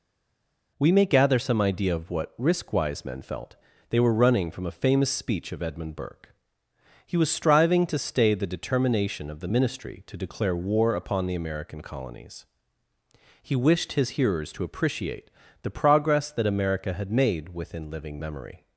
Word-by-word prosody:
We 150 +4 +4
may 200 +2 +6
gather 135 -5 +5
some 120 -3 0
idea 95 -2 0
of 80 +1 -7
what 80 -3 -4
risk 170 +8 -1
wise 75 -2 -1
men 65 0 -8
felt - - -10 0.3
they 120 - +3
were 120 -2 +4
running 120 -8 +4
from 90 - -9
a 85 - -3
famous 135 0 +2
speech 115 -9 -3
of - - -8
Edmund 80 -1 -6
Burke. - - -13 0.7
He 175 - -2
was 160 -3 +3
striving 165 +3 +5
to 150 -3 -2
stay 115 -4 +2
the 100 -1 -2
determination 100 - -1
of 75 +1 -11
the 90 +3 -5
Ministry 125 -5 -2
to 95 - -12
declare 95 0 -3
war 110 +6 +1
upon 95 -2 -2
the 90 - -3
American 80 -2 -7
colonies. 65 -5 -12 1.0
He 140 - -3
wished 155 +7 +3
his 135 -4 +1
hearers 95 - -1
to - - -6
appreciate - - -4 0.3
the - - -4
progress 150 0 +4
that 115 -7 -2
America 95 -2 -1
had 100 +2 -6
made 110 - +1
within 85 -3 -9
living 75 -1 -9
memory. 75 -5 -10
100 Hz, 170 wpm, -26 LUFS, 85-130 Hz, 1.0 s, may